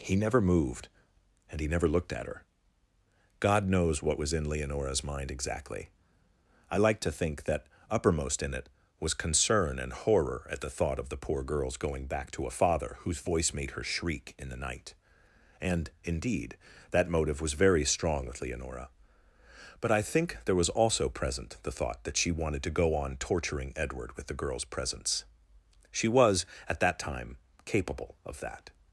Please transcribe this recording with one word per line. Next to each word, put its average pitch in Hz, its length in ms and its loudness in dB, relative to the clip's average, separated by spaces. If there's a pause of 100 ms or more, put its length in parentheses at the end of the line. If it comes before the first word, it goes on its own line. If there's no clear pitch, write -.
He - 140 0
never 107 260 4
moved 85 480 2 (600)
and 78 80 -6
he 76 80 -2
never 82 200 2
looked 82 240 2
at 60 140 -6
her. - 200 -10 (920)
God 101 280 4
knows 85 340 4
what 76 180 0
was 73 160 -2
in 76 160 0
Leonora's 71 540 -2
mind 69 280 -6
exactly. 64 580 -8 (840)
I 90 60 0
like 107 240 4
to 82 100 0
think 76 340 -4
that, 76 220 -2 (220)
uppermost 80 540 2
in 69 100 -4
it 62 160 -8 (320)
was 80 140 -2
concern 82 640 2
and 64 120 -6
horror - 600 2
at - 100 -8
the 73 80 -6
thought 71 300 0
of 65 100 -8
the 73 80 -6
poor 69 260 -4
girl's 67 340 -2
going 67 280 -4
back 69 280 -6
to 67 120 -4
a 60 60 -6
father - 500 0
whose 87 180 -2
voice 82 360 0
made 69 160 -4
her 57 120 -8
shriek - 540 -6
in 67 140 -10
the 62 60 -10
night. 64 360 -10 (680)
And, 85 280 0 (140)
indeed, 80 540 -2 (340)
that 87 180 4
motive 76 320 2
was 78 140 -2
very 85 300 6
strong 73 420 0
with 60 140 -10
Leonora. 62 500 -8 (880)
But 113 100 0
I 107 120 4
think - 420 0
there 98 100 2
was 87 140 4
also 113 400 2
present 64 540 -6
the 73 80 -4
thought - 320 -4
that - 140 -6
she - 140 2
wanted 78 320 -2
to 85 80 -4
go 80 240 2
on 67 220 -4
torturing 71 580 -2
Edward 65 420 -6
with - 100 -14
the - 80 -8
girl's 65 300 -4
presence. - 600 -4 (680)
She - 180 0
was, 110 360 6 (240)
at - 120 -2
that 90 180 2
time, 62 380 -8 (280)
capable - 500 -4 (100)
of - 160 -12
that. - 300 -12 (220)